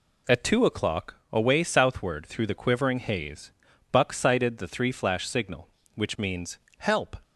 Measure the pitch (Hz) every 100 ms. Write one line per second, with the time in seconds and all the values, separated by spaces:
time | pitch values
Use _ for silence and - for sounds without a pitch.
0 | _ _ - 123 - 220 208 - 92 80
1 | - - _ 110 113 147 170 147 131 -
2 | 95 76 - - 107 95 - 120 135 127
3 | - 98 73 73 - _ _ _ _ 123
4 | 143 - 139 123 123 117 90 - 123 -
5 | 101 90 - 127 107 80 - _ _ -
6 | 104 - 98 90 87 - _ _ - 208
7 | - - _